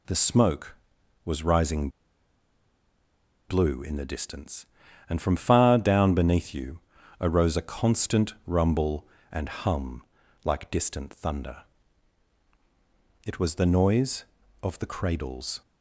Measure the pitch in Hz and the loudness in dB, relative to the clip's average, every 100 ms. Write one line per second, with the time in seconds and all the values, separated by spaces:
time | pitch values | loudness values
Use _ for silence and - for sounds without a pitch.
0 | - 92 - 117 107 73 - - _ _ | -4 0 2 4 4 2 -10 -20 _ _
1 | _ _ - 78 80 85 78 76 71 - | _ _ -6 -4 2 2 2 -2 -4 -8
2 | _ _ _ _ _ _ _ _ _ _ | _ _ _ _ _ _ _ _ _ _
3 | _ _ _ _ _ 92 82 65 76 73 | _ _ _ _ _ 2 2 0 -6 -8
4 | 67 73 - 71 69 - - _ - - | -6 -8 -8 -12 -14 -16 -18 _ -20 -20
5 | - 85 - 90 - 123 123 123 101 98 | -6 -4 0 0 4 6 8 6 4 4
6 | 98 90 85 87 - 71 64 85 _ _ | 4 4 4 2 -2 -10 -10 -14 _ _
7 | - - 92 85 85 80 - - 117 113 | -20 -4 0 2 2 0 -6 -2 0 0
8 | - 110 107 - - 85 82 78 78 76 | 0 0 0 -6 -4 0 2 2 -2 -4
9 | _ _ _ 80 73 - 104 76 65 62 | _ _ _ -8 -8 -6 -4 -2 -6 -12
10 | _ _ _ _ 78 71 - 87 - 73 | _ _ _ _ -6 -6 -4 -6 -4 -8
11 | 71 - 85 71 65 - _ _ _ _ | -14 -8 -6 -6 -10 -16 _ _ _ _
12 | _ _ _ _ _ _ _ _ _ _ | _ _ _ _ _ _ _ _ _ _
13 | _ _ - - 87 - 90 90 95 113 | _ _ -12 -4 -4 0 2 4 4 2
14 | 131 - - _ _ _ 98 - - - | -2 -6 -12 _ _ _ -10 -8 -12 -6
15 | 92 82 67 64 - - _ _ | -4 -4 -6 -10 -10 -12 _ _